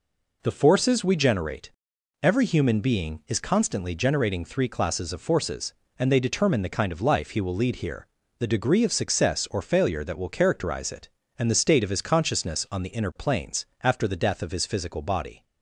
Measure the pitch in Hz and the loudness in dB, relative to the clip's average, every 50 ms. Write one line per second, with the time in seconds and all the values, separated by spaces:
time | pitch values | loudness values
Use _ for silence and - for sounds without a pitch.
0 | _ _ _ _ _ _ _ _ - 120 - - - 147 185 202 - 247 247 220 | _ _ _ _ _ _ _ _ -4 -4 0 6 6 6 6 6 4 2 0 2
1 | - 180 190 156 139 127 107 92 80 76 67 - - - _ _ _ _ _ _ | 2 0 0 4 4 2 2 2 -2 -6 -6 -8 -14 -20 _ _ _ _ _ _
2 | _ _ _ _ - 160 202 269 254 - - 156 139 127 110 107 101 131 120 98 | _ _ _ _ 2 2 4 4 2 2 4 4 4 4 2 2 2 0 0 0
3 | 82 78 78 76 _ - 120 - - - 180 214 220 - - 104 87 90 87 82 | 0 -4 -8 -10 _ -6 -6 -6 -2 0 0 0 0 0 -2 -4 -4 -4 -4 0
4 | 120 131 156 147 120 104 95 87 85 - - 135 131 120 - - 101 85 - - | 0 0 2 2 0 0 -2 -4 -6 -6 -2 -2 -2 -2 0 -2 -2 -2 -2 -4
5 | 90 80 - 78 - - 165 151 - - 76 58 - - _ _ _ _ _ _ | -6 -8 -8 -8 -2 0 0 0 0 -2 -8 -8 -8 -12 _ _ _ _ _ _
6 | 131 131 139 131 123 123 - - 208 202 160 107 92 87 - - 107 92 82 80 | 2 2 4 4 2 0 0 0 2 2 2 0 -2 -2 -2 -2 -2 -2 -2 -2
7 | 104 143 143 87 76 - - 110 95 90 90 95 123 127 117 - - 85 65 - | 2 2 2 2 0 -2 -4 -2 -2 -2 0 0 0 0 0 -2 -6 -6 -6 -8
8 | - _ _ _ _ _ _ _ 120 104 113 107 - 120 170 220 240 190 - - | -14 _ _ _ _ _ _ _ -2 0 0 0 2 2 4 4 4 2 0 -4
9 | 113 - - - 151 98 73 - - - - 101 - - 175 185 180 117 82 73 | -2 -2 0 2 2 2 2 -2 -6 -4 -4 -6 -2 0 2 2 2 2 0 -2
10 | 76 85 82 82 92 87 - - 175 190 - - - 85 69 67 67 - - - | -4 -6 -6 -6 -6 -8 0 2 2 2 2 0 -4 -4 -4 -4 -8 -10 -10 -12
11 | - _ _ _ _ _ _ - 120 117 110 - - - 160 131 104 95 101 - | -18 _ _ _ _ _ _ -2 0 0 2 2 4 4 4 4 4 2 -2 -4
12 | - - 160 165 160 - 117 - - 90 78 - - _ - 95 90 92 - 117 | 0 2 2 2 2 0 -4 -4 -4 -4 -6 -6 -6 _ -6 -6 -6 -4 -4 -4
13 | 107 92 - - - 147 135 92 67 52 - - - _ _ _ - 127 127 _ | -4 -4 -4 -4 -2 -2 -2 -2 -2 -6 -8 -10 -10 _ _ _ -2 -2 0 _
14 | 120 98 95 85 - 104 90 - 104 82 95 85 - - - 98 85 85 - 80 | -2 -4 -2 0 0 -2 -2 -2 -6 -6 -4 -6 -4 -4 -4 -6 -6 -6 -8 -8
15 | 76 95 98 85 76 60 55 _ _ _ _ _ | -4 -4 -4 -4 -4 -8 -14 _ _ _ _ _